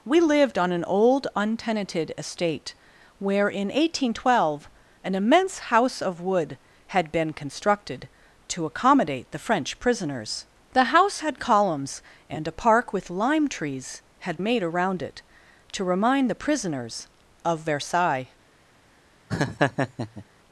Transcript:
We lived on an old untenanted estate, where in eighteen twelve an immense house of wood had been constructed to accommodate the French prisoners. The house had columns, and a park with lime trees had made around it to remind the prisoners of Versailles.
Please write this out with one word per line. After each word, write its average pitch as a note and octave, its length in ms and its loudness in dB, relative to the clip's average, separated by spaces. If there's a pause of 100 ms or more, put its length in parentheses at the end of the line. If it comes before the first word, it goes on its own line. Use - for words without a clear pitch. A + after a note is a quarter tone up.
We C#4+ 160 4
lived D4 380 4
on F3+ 140 2
an F3 140 0
old A#3+ 500 4
untenanted G#3 800 -2
estate, - 560 -4 (460)
where G3+ 280 2
in G3 220 -2
eighteen C4+ 460 0
twelve E3+ 520 0 (360)
an F#3 100 -4
immense C#4 560 2
house B3 320 2
of F3+ 180 -4
wood F3 380 -2 (300)
had E3+ 240 0
been D#3+ 220 0
constructed D3 760 -4 (380)
to E3+ 180 -6
accommodate E3+ 680 2
the D#3+ 60 -10
French - 420 -2
prisoners. D3 680 -4 (240)
The C4 140 4
house E4+ 340 2
had D4+ 240 -6
columns, F#3 600 0 (300)
and D3+ 160 -6
a D#3+ 60 -6
park A#3 400 2
with F#3 180 -6
lime C4+ 380 0
trees C#3 520 -8 (180)
had E3+ 240 -6
made A3 220 0
around F3 400 -2
it - 180 -12 (520)
to G3+ 100 -4
remind A3 480 2
the - 100 -6
prisoners D#3+ 640 -4 (380)
of E3 160 0
Versailles. D3+ 720 -2 (2250)